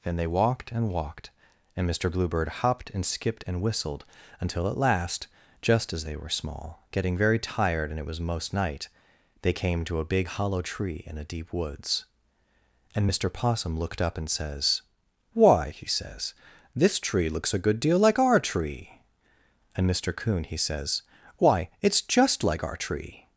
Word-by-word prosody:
Then 85 - -3
they 85 -1 -2
walked 110 +11 +1
and 115 -2 -1
walked, 80 -3 -7 0.4
and 90 - -1
Mister 85 +1 0
Bluebird 85 -3 -1
hopped 125 +9 -1
and 95 -3 -4
skipped 110 +4 -1
and 90 -1 -4
whistled, 105 -10 -2 0.3
until 90 0 -2
at 100 - -3
last, 95 -11 +1 0.3
just 115 -1 +2
as 80 -1 -4
they 75 -1 -8
were 80 0 -11
small 80 +1 -5
getting 90 -2 -1
very 110 +3 +4
tired 85 -10 -1
and 80 - -7
it 75 - -8
was 80 0 -7
most 85 +2 -3
night, 90 -8 -3 0.5
they 90 - +2
came 85 -3 -2
to 85 -1 -3
a 80 - -2
big 95 +2 0
hollow 95 +1 -3
tree 90 -4 -6
in 75 -2 -11
a 75 - -9
deep 85 +1 -10
woods; 80 -5 -2 0.9
and 105 -2 +1
Mister 95 -1 +2
'Possum 100 -5 -1
looked 85 +5 -5
up 85 +1 -1
and 80 - -6
says, 75 -3 +1 0.5
"Why," - - +7
he - - -14
says, - - -2 0.4
"this - - +6
tree 85 -3 0
looks 80 +6 +1
a 100 - +1
good 105 +4 +1
deal 165 +8 +4
like 220 +2 +6
our 255 -4 +6
tree!" 75 - -5 0.7
And 95 - +1
Mister 90 -1 +1
'Coon 95 -7 -2
he 80 0 -9
says, 75 -2 0 0.3
"Why, - - +4
it's 200 0 +6
just 255 +2 +5
like - - 0
our - - -5
tree!" - - -7
90 Hz, 180 wpm, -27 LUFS, 80-105 Hz, 0.9 s, Why